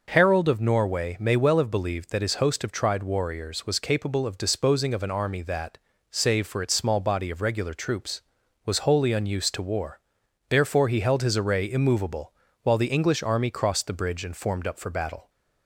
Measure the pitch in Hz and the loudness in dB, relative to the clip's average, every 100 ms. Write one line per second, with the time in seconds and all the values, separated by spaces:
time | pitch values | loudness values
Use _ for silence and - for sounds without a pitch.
0 | - 160 185 190 160 113 113 117 104 92 | 2 4 6 6 4 2 2 2 2 0
1 | 85 90 110 120 139 165 123 104 90 85 | -4 -2 2 4 4 4 2 0 -2 -4
2 | - 104 101 - 143 - 110 - 110 101 | -4 -2 -2 0 0 0 -6 -2 0 0
3 | 95 98 87 80 80 80 - 98 - 147 | -2 -2 -2 -6 -8 -10 -6 -6 -2 -2
4 | 147 135 127 98 101 - 131 139 135 110 | -2 -2 -4 -4 -4 0 2 2 0 -2
5 | 98 98 101 95 87 85 80 - _ _ | -2 -2 -2 -4 -4 -6 -6 -14 _ _
6 | _ - 120 110 104 101 92 - 117 104 | _ -2 2 2 0 -6 -2 0 2 0
7 | 98 98 92 82 107 110 85 80 - 107 | 0 -2 -2 -2 -2 -2 -6 -6 -4 -4
8 | - - _ _ _ _ - 98 - 147 | -6 -12 _ _ _ _ -4 0 2 2
9 | 131 107 101 98 - - 95 107 76 - | 2 0 0 -2 -2 -4 -4 -4 -6 -12
10 | _ _ _ _ _ 131 143 143 135 117 | _ _ _ _ _ 2 4 4 4 2
11 | 107 135 127 107 101 98 98 131 135 117 | 2 2 2 0 2 0 0 0 2 2
12 | 95 80 - _ _ _ 123 113 120 143 | 0 -6 -10 _ _ _ 2 2 2 2
13 | 160 147 - 113 123 - 107 98 - 90 | 2 0 0 0 0 0 0 0 -4 -4
14 | 90 87 92 85 107 92 85 - - 87 | -4 -4 -8 -6 -4 -2 -4 -6 -6 -4
15 | 80 - _ _ _ _ | -4 -8 _ _ _ _